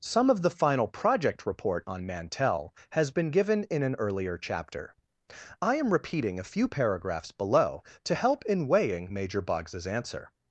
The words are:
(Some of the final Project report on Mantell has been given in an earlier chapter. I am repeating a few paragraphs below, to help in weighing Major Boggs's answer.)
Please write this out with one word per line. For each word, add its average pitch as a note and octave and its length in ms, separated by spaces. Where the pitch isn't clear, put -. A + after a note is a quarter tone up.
(Some C4 280
of G#3 100
the E3+ 80
final C#3 380
Project F3+ 580
report F#2 400
on F#2 200
Mantell F2 680
has D#3 200
been E3 200
given G3+ 340
in D3+ 180
an C3 160
earlier F#2+ 380
chapter. - 580
I A3+ 140
am C#4+ 160
repeating C#3+ 480
a F#2+ 100
few A#3 200
paragraphs F#2+ 640
below, G2+ 500
to F3 100
help C4+ 300
in F#3 240
weighing G2 440
Major G2 300
Boggs's F2 460
answer.) - 440